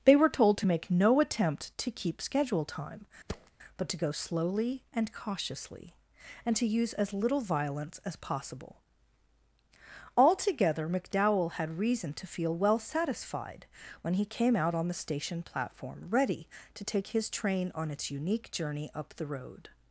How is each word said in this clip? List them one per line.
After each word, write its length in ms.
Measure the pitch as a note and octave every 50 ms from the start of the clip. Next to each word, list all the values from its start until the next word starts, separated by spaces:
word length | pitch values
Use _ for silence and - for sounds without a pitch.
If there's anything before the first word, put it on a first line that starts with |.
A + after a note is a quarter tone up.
| _
They 120 | C4 C#4
were 140 | C#4+ D#4 D#4
told 280 | - - A#3+ G#3 G#3
to 100 | - -
make 240 | F#3 F3 E3 - -
no 300 | F3+ F3 G3 G#3+ B3+ C#4+
attempt 560 | D4+ D4 - - G3 D#3+ C#3+ - - - _
to 140 | - - B3
keep 300 | - - - F3 - -
schedule 420 | - - - C4+ D4 B3 A3+ D#3+ D3+
time, 420 | - - - C#3+ D#3 - G#3+ - _ - - - - - - - _ _ _ - - -
but 120 | - F3+ -
to 80 | -
go 140 | D#3 E3 D3
slowly 720 | D3 - - - F3 D#3+ E3 F3 F#3+ G#3+ A3+ A#3+ C4 B3+ _ _ -
and 180 | A#3 A3 G#3+
cautiously, 840 | - - - G#3+ G3 - - - - - - - - F#2 - F3 - _ _ _ _ _ - - - - -
and 100 | A#3 A3+
to 100 | - B3
use 260 | A3 G#3+ A#3 A#3 G#3+ -
as 200 | - G#3 - -
little 280 | G3 G#3 A#3+ C#4 C#4+
violence 580 | A#3 F3+ E3+ D3 D3 C#3+ C#3 D3 D3+ F3 - - _
as 100 | F#3+ D#3+
possible. 640 | - - - D3+ C#3 - - - C3 - - - _ _ _ _ _ _ _ _ _ _ _ _ _ _ _ _ _ _ _ _ _ - - - - - - _
Altogether 720 | - C4 D#4 F#4+ F#4 - G4+ D#4 - G3+ E3 D3 D#3+ D#3
McDowell 680 | E3 F3+ F3+ - - - F#3+ G3+ G#3+ G#3+ F#3+ F3 E3 -
had 240 | - E3 D#3 D#3+
reason 360 | E3 G#3 A#3 B3 A3+ - D3 D#3
to 120 | - -
feel 300 | - - - E3 D#3+ E3+
well 240 | E3+ G3 G3+ A3 A#3
satisfied 880 | - - - D#4+ E4+ E4 G#3+ - - - - C3+ A2+ G2 - - - _ - - - - - -
when 140 | - D#3+ F3+
he 100 | F#3+ G#3
came 300 | - - - A#3 B3 A#3+
out 180 | F3+ D#3 E3+ E3+
on 140 | E3 E3
the 60 | F3 F3+
station 500 | - - - D3 D3 - - F3 E3+ E3
platform 640 | - - C#3+ B2 - - - - B2+ C3+ C#3+ D3+ E3
ready 380 | G3+ B3+ C#4 A3+ D#3+ - E3 _ - - - - _
to 100 | - G3
take 240 | - - G3 G3
his 220 | - - A3+ G#3+ -
train 420 | - - - G3+ F#3+ F#3 F3+ F3+ -
on 160 | D#3 D#3+ D#3
its 180 | D3 - - -
unique 420 | C#3 C#3 D3 F3+ G#3 A3+ - -
journey 380 | - - E3 D3 D3 D3 D3+ - -
up 200 | D3+ D3+ _ -
the 120 | - D#3+
road. 420 | C#3+ D3 C3 B2+ A#2+ A2+ - - - - _ _ _